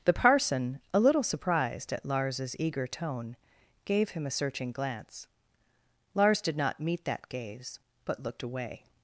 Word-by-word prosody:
The 175 - +7
parson, 140 - +4
a 200 - +7
little 280 +5 +7
surprised 165 - 0
at - - -4
Lars's 135 -1 -2
eager 155 -5 -2
tone, 125 -6 -6 0.5
gave 205 +1 +2
him 160 -4 -5
a - - -3
searching 135 -2 -2
glance. 130 -3 -6 0.9
Lars 205 +1 +6
did 160 -7 -2
not 140 -1 -1
meet 170 +2 -2
that - - -4
gaze, 125 -1 -9 0.3
but - - -4
looked - - -7
away. 125 -1 -7
140 Hz, 155 wpm, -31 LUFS, 125-175 Hz, 0.9 s, The